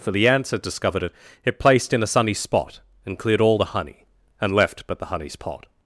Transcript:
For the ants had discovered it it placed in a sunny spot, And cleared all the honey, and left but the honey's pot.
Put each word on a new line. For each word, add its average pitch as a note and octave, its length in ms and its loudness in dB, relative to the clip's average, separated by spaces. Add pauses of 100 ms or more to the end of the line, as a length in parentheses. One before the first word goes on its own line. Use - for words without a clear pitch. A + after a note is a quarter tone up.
For G#2+ 100 -4
the G#2 200 4
ants C3+ 220 2
had A2+ 100 -4
discovered F2+ 420 -4
it F2 100 -8 (300)
it - 160 -2
placed C3+ 340 4
in A#2+ 80 2
a G#2+ 60 0
sunny A2 260 0
spot, - 460 -4 (260)
And F#2+ 140 -8
cleared G#2+ 220 0
all A2 180 4
the G2+ 160 -2
honey, E2 320 -6 (340)
and G2 160 -2
left G2 300 2
but - 140 -8
the - 80 -10
honey's D#2 280 -8
pot. - 320 -12 (180)